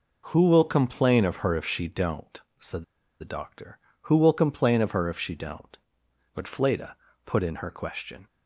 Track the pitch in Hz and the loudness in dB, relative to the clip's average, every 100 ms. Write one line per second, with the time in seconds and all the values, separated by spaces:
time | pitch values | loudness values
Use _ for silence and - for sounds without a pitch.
0 | _ _ - 160 180 165 160 147 127 - | _ _ -2 2 6 6 6 2 0 2
1 | 127 123 95 - 95 82 - - 85 95 | 4 4 2 0 -2 -2 -4 -6 -6 -4
2 | 87 73 - - _ _ - 90 80 _ | -4 -4 -12 -20 _ _ -12 -12 -12 _
3 | _ _ - 73 71 - - - _ _ | _ _ -12 -10 -10 -16 -20 -20 _ _
4 | - 156 160 160 151 - 123 120 107 98 | 0 4 4 4 -2 2 2 2 0 0
5 | 85 - - 80 80 73 - - _ _ | -4 -4 -10 -8 -10 -12 -18 -20 _ _
6 | _ _ _ - - - 135 95 - - | _ _ _ -12 -12 -2 -2 -2 -6 -18
7 | _ _ - 107 87 76 85 - - - | _ _ -4 -2 -2 -6 -12 -10 -12 -12
8 | - 65 95 _ | -16 -18 -20 _